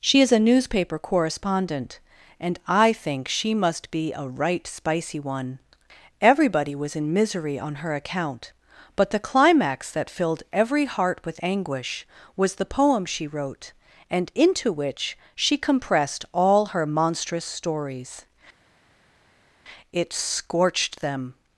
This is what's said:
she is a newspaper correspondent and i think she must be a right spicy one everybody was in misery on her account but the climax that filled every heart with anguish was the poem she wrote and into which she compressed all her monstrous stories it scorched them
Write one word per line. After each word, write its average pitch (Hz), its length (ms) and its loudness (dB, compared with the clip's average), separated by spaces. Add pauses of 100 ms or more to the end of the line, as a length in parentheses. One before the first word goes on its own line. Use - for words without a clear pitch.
she - 160 6
is 262 120 6
a 226 80 6
newspaper 220 580 4
correspondent 165 1000 -2 (400)
and 175 260 -4
i 214 260 4
think 143 360 -6
she - 260 -2
must 185 380 -2
be 160 200 -4
a 143 160 -8
right 143 380 -2
spicy 156 540 -4
one 135 400 -6 (600)
everybody 202 540 4
was 147 220 -6
in 151 180 -2
misery 170 460 0
on 147 160 -6
her 156 180 -6
account 147 580 -6 (440)
but 196 160 2
the 214 80 -2
climax 262 720 4
that 151 180 -4
filled 165 320 -2 (100)
every 240 340 0
heart 185 380 -2
with 165 180 -10
anguish 170 680 -6 (300)
was 190 180 0
the 190 100 -4
poem 269 400 2
she 160 220 -8
wrote 147 460 -8 (360)
and 180 260 -2
into 320 360 4
which 143 460 -6 (180)
she - 220 0
compressed 196 760 0
all 196 340 4
her 165 200 -2
monstrous 165 580 -2
stories 143 800 -8 (1700)
it 175 200 -2
scorched - 880 -2
them 131 360 -6 (220)